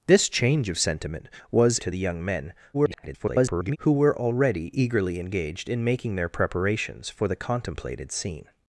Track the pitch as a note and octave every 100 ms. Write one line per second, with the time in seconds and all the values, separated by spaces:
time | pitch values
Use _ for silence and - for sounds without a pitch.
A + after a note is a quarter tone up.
0 | - F#3+ - - B2 D3+ G#2 D#2+ - D#2
1 | D2+ D#2+ - - - A2 A#2+ A#2 - F2+
2 | F#2 E2+ F2+ F2+ C#2 - - C#3+ D3 -
3 | - D2 - - B2+ F2 F2+ - D#3 C#3+
4 | D3 - A#2+ A#2+ C3+ F2+ D#2+ - B2 A#2
5 | F#2 F2 F2+ G2 D#2 F2 - A#2+ A#2 B2
6 | A#2 F#2+ E2+ - F#2 F2 F#2+ G#2+ - -
7 | - - G2+ F#2 - A#2+ G#2+ D2+ B1+ B1
8 | C2+ - G#2 D#2 - _ _